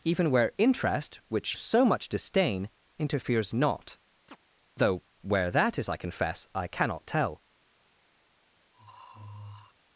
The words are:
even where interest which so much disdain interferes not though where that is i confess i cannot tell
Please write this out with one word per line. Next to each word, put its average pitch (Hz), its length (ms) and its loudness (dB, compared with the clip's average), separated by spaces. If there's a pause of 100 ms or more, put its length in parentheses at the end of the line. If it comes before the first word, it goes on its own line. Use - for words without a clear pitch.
even 165 280 2
where 120 260 4
interest 151 720 2
which - 260 -2
so - 320 4
much 151 240 0
disdain 107 600 0 (300)
interferes 127 540 0
not 123 440 -2 (800)
though 98 260 2 (180)
where 92 300 0
that 170 280 0
is 107 100 -2
i 82 80 -4
confess - 560 -4
i 92 140 -4
cannot 110 400 -4
tell 120 360 -2 (2500)